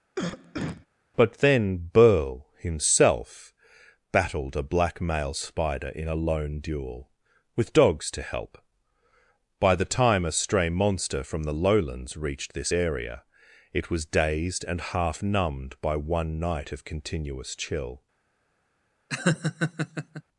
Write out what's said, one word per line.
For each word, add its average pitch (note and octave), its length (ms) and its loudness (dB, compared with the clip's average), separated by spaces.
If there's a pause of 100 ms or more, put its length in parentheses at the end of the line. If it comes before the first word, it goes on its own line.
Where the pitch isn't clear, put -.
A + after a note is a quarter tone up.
(1160)
But A2+ 220 4
then G2+ 560 2
Burl, D#2+ 540 6 (100)
himself, - 960 0 (580)
battled D#2 460 0
a D2 60 -2
black E2+ 360 0
male D#2 340 -2
spider C#2 560 -4
in D#2+ 180 -6
a D#2+ 80 -2
lone D#2 440 -2
duel, C#2 500 -8 (460)
with - 180 -2
dogs G#2 380 4
to - 100 -10
help. - 400 -10 (960)
By F#2+ 180 4
the F#2 80 0
time A2 400 2
a D#2+ 80 -2
stray F2+ 360 0
monster F2+ 540 0
from D#2+ 220 -6
the D2+ 100 -2
lowlands D2+ 640 0
reached D2 360 -6
this C#2+ 200 -4
area, C#2+ 520 -2 (500)
it E2+ 160 -2
was E2 160 -2
dazed D#2+ 600 0
and F2 140 -4
half E2+ 420 -2
numbed E2 600 -2
by D2+ 160 0
one D#2+ 420 -2
night E2 340 -4
of - 120 -10
continuous D2+ 720 -8
chill. C2 460 -6 (2250)